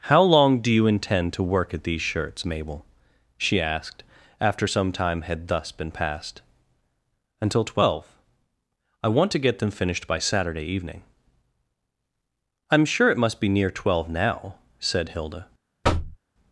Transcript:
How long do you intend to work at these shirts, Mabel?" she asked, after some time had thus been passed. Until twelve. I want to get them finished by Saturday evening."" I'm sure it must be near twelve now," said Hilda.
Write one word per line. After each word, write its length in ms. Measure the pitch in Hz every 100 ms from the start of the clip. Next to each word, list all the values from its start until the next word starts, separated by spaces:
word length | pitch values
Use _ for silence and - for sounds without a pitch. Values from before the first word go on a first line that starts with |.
How 180 | - 151
long 380 | 190 156 139 127
do 100 | 117
you 160 | 110 110
intend 440 | 104 - 95 87
to 100 | -
work 320 | 90 92 87
at 80 | 82
these 180 | 87 80
shirts, 420 | - 85 71 -
Mabel?" 440 | 85 78 78 73 - _ _ _ _ _
she 240 | - 98
asked, 420 | 80 78 - - - _ _ _
after 280 | 104 -
some 280 | 101 104 95
time 300 | 90 90 85
had 260 | 82 82 85
thus 240 | 85 -
been 180 | - 80
passed. 500 | - 80 76 - - _ _ _ _ _ _ _ _ _ _
Until 240 | 107 117
twelve. 420 | 110 - 110 78 - _ _ _ _ _ _ _ _ _
I 60 | 113
want 240 | 117 196
to 100 | 165
get 160 | 131 113
them 140 | 107
finished 340 | - 90 87 -
by 120 | 80
Saturday 440 | - 101 85 80
evening."" 400 | 78 95 85 85 _ _ _ _ _ _ _ _ _ _ _ _ _ _ _ _ _
I'm 140 | 151
sure 260 | 151 - 247
it 80 | 123
must 220 | 113 -
be 80 | 104
near 240 | 98 95
twelve 360 | - 101 85 80
now," 460 | 82 110 - 98 - _ _
said 300 | - 92 80
Hilda. 400 | 82 78 82 - _ _ _ - - - - _ _ _